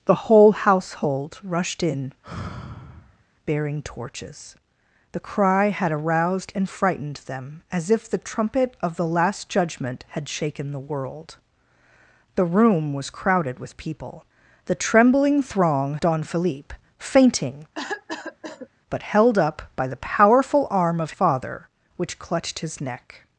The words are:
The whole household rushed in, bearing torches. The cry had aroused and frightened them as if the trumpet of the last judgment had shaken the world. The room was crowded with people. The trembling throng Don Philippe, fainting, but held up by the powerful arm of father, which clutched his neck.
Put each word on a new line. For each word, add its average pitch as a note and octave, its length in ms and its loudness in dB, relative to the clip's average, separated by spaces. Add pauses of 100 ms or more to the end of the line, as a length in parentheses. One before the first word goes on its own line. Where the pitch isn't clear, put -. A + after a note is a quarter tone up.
The F#3 100 6
whole G#3+ 360 8
household D#3+ 920 -2
rushed F3+ 400 -4
in, C3+ 300 -4 (1300)
bearing D3+ 360 -4
torches. - 720 -14 (600)
The F3+ 60 -6
cry G3 500 2
had E3+ 220 -2
aroused E3 640 -2
and G3 160 -2
frightened D3 560 -4
them C3+ 360 -12 (100)
as F3 180 -4
if A3 180 2
the F#3+ 120 -4
trumpet B3 640 -2
of E3 140 -4
the F3 80 -2
last E3+ 440 -2
judgment D3 600 -2
had D3 180 -8
shaken D3 440 -6
the C#3+ 80 -8
world. C#3+ 580 -8 (960)
The F#3 100 2
room E3+ 480 2
was C#3 160 -8
crowded E3+ 480 -2
with - 200 -16
people. D#3 480 -12 (400)
The F3+ 100 0
trembling C#4 680 4
throng D3+ 560 0
Don D#3+ 240 0
Philippe, E3 540 -4 (200)
fainting, A#3+ 680 2 (1200)
but B2+ 100 -4
held G#3+ 380 4
up D#3 240 0 (120)
by C3 120 -4
the C3 100 -8
powerful C4 760 4
arm E3+ 300 0
of D#3 120 -4
father, C3+ 580 -2 (280)
which - 240 -8
clutched - 400 -6
his D#3+ 200 -10
neck. B2+ 420 -10 (160)